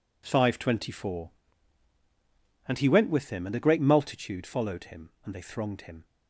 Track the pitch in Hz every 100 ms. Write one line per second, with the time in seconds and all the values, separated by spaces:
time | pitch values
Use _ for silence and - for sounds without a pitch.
0 | _ _ - 139 123 - - 113 - -
1 | 101 87 82 _ _ _ _ _ _ _
2 | _ _ _ _ _ _ - 127 135 180
3 | 220 151 - 95 90 117 151 165 139 151
4 | 143 - - 92 - 131 107 90 - 85
5 | 80 _ - 95 - - 107 98 - 82
6 | - _